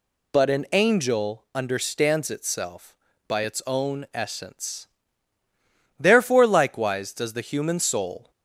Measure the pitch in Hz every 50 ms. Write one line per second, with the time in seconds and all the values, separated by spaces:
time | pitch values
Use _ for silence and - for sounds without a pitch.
0 | _ _ _ _ _ _ - 139 135 135 139 139 - - - 196 214 226 220 196
1 | 131 123 120 107 104 104 110 - _ _ _ 135 131 123 131 123 - - - -
2 | 151 147 156 160 147 - 113 - - - - - 95 87 87 87 - - _ _
3 | _ _ _ _ _ _ 110 107 107 110 - - - 135 131 131 135 139 139 139
4 | 139 _ - 120 107 - - - - 92 - _ - - - - - _ _ _
5 | _ _ _ _ _ _ _ _ _ _ _ _ _ _ _ _ _ _ _ _
6 | 135 175 226 247 247 - 254 254 247 226 196 170 143 131 - 113 110 104 98 98
7 | 98 - - - 120 113 107 120 117 - - 143 147 160 170 175 - - - 107
8 | 95 90 90 - - _ _ _